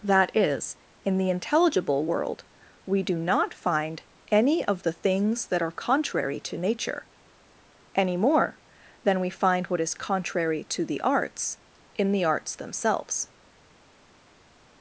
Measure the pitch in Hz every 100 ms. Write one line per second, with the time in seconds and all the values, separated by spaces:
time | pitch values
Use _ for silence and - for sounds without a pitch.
0 | 202 196 185 220 170 143 - - _ _
1 | - 190 185 180 - 302 349 190 180 139
2 | 160 170 - - - - - - - 196
3 | 180 170 165 233 359 - 185 156 156 160
4 | - - - 208 247 330 - 185 165 -
5 | 196 190 208 233 - 175 165 - - 285
6 | 302 156 135 139 - - 180 233 - -
7 | - - - - - - - _ - -
8 | 185 180 226 302 - - - - - -
9 | 202 185 180 - 190 180 180 175 160 -
10 | - 190 175 180 165 156 - - 165 147
11 | - 269 - - - - - _ - -
12 | 196 202 170 151 - - - - 226 -
13 | - - - _ _ _ _ _ _ _
14 | - - _ - - - - -